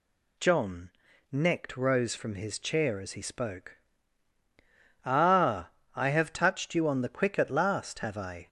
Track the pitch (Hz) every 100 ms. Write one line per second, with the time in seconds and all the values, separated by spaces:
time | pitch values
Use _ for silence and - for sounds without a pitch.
0 | _ _ _ _ 180 165 101 87 87 _
1 | _ _ _ 135 170 160 - 127 131 131
2 | 117 - 113 98 107 - - 160 147 98
3 | 98 104 - - 117 92 - - _ _
4 | _ _ _ _ _ _ _ _ _ _
5 | 131 135 175 190 151 98 82 _ _ -
6 | 131 151 156 - 175 190 - 170 156 131
7 | 123 - 196 196 135 135 190 160 - -
8 | 113 101 92 87 -